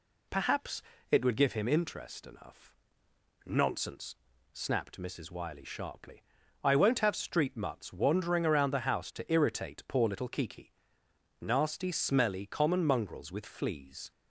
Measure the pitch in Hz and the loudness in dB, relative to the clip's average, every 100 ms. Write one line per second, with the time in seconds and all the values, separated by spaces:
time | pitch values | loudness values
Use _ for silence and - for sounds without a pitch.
0 | _ _ _ 196 - 285 - - - - | _ _ _ -2 2 0 -2 -12 -12 -20
1 | _ 139 123 113 139 113 107 156 170 82 | _ 4 4 4 2 2 2 2 0 -8
2 | 60 - - 57 - - - _ _ _ | -12 -14 -14 -16 -18 -20 -20 _ _ _
3 | _ _ _ _ - 120 139 - - - | _ _ _ _ -4 0 0 -2 -8 -8
4 | - - _ _ _ - - 107 - - | -14 -14 _ _ _ -10 -2 -2 -2 -8
5 | 90 - 78 90 85 73 69 - 90 - | -8 -8 -10 -8 -8 -8 -12 -8 -8 -10
6 | - 67 _ _ _ _ 139 139 202 247 | -18 -20 _ _ _ _ 2 6 6 6
7 | 214 - - - 139 - 87 76 - 90 | 2 0 -2 0 0 0 -4 -6 -14 2
8 | 123 180 170 175 165 151 139 135 127 104 | 4 4 2 0 2 2 2 0 0 -2
9 | - - - 160 139 - 76 73 - 131 | -4 -10 2 4 4 2 -8 -10 -2 2
10 | 113 101 127 - 120 - - _ _ _ | 2 0 -4 -2 -4 -6 -18 _ _ _
11 | _ _ _ _ 90 127 151 - 185 - | _ _ _ _ 0 2 2 -2 -4 -2
12 | - 135 117 95 101 - 156 180 160 127 | 2 4 2 0 -6 0 2 4 2 2
13 | 98 67 71 95 - - 131 76 67 67 | 0 -6 -6 -8 -8 -4 -4 -4 -12 -16
14 | - _ _ | -16 _ _